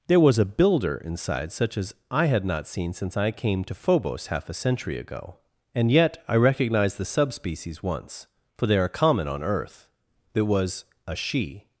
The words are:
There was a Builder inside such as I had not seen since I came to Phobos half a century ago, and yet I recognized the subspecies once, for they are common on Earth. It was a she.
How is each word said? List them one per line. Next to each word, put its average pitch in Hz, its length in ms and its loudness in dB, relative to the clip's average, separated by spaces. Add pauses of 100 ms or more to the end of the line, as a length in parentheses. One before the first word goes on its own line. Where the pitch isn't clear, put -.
There 180 120 6
was 135 200 6
a 104 60 6
Builder 104 520 2
inside 82 540 -6
such - 260 -2
as 95 180 -6 (140)
I 143 160 0
had 120 180 2
not 82 240 -4
seen 87 260 -4
since 90 220 -6
I 104 160 0
came 98 340 -2
to - 80 -10
Phobos 104 540 -2
half - 220 -4
a - 40 -8
century 117 440 -2
ago, - 400 -12 (360)
and 117 180 2
yet 156 360 4
I 110 80 0
recognized 117 640 2
the 95 80 -4
subspecies 87 760 -4
once, 78 460 -8 (300)
for 117 100 -2
they 104 100 4
are 92 120 2
common 123 380 2
on 71 160 -4
Earth. 87 460 -6 (440)
It 110 100 0
was 98 420 0 (220)
a - 80 -6
she. 98 520 -6 (140)